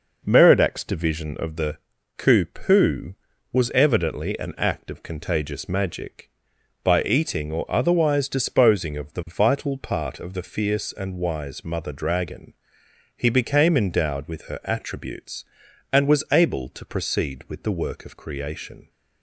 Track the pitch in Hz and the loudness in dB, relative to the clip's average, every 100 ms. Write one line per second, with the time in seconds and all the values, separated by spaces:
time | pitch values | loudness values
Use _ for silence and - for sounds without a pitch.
0 | _ _ - 123 170 110 82 - - 92 | _ _ 4 8 8 8 6 0 -6 -2
1 | 82 80 78 64 80 78 78 73 _ _ | 0 -2 -6 -4 -6 -2 -4 -4 _ _
2 | _ - - 113 85 - - 196 113 65 | _ -2 4 4 2 -6 2 4 4 0
3 | 62 - _ _ _ 127 120 127 147 113 | -8 -14 _ _ _ -2 0 2 4 2
4 | 85 69 82 - 87 - 101 - - 76 | 0 -4 -6 -4 -6 -2 -2 -2 -8 -12
5 | - 78 - 82 73 71 - 92 98 - | -8 -8 -2 -2 -2 -8 -4 -2 -2 -6
6 | - - - _ _ _ _ _ - 87 | -12 -14 -20 _ _ _ _ _ 2 2
7 | - 127 160 80 76 80 - 95 143 175 | 4 0 0 -4 -4 -4 -2 0 2 2
8 | 156 143 135 135 - - 120 104 82 73 | 2 0 -2 -4 0 4 6 4 -2 -6
9 | 71 - - - 110 139 143 135 - 90 | -6 -8 -8 2 2 2 -2 -6 -4 -4
10 | 69 - 87 95 - - 104 104 - - | -4 -6 -8 -8 -6 -4 -2 -2 -4 -8
11 | 95 92 87 78 71 67 82 82 82 71 | -8 -4 -4 -2 -6 -8 -6 -6 -6 -4
12 | 76 90 85 - - _ _ _ _ _ | -2 -2 -2 -8 -16 _ _ _ _ _
13 | _ _ - 127 123 139 165 151 101 85 | _ _ 0 2 2 2 4 2 2 0
14 | 78 71 73 80 - - - 113 - 69 | 0 -4 -6 -10 -8 -8 -4 -6 -6 -10
15 | 67 - - - - _ - _ _ 139 | -8 -10 -12 -16 -16 _ -20 _ _ 2
16 | 143 147 - 156 156 73 65 - - 95 | 4 2 4 2 2 0 -6 -10 -6 -6
17 | - - 76 65 - 78 110 90 76 65 | -2 -2 -2 -6 -10 -6 -4 -2 -4 -6
18 | - - - 69 71 78 - 55 52 _ | -12 -14 -10 -6 -6 -8 -12 -16 -20 _
19 | _ _ | _ _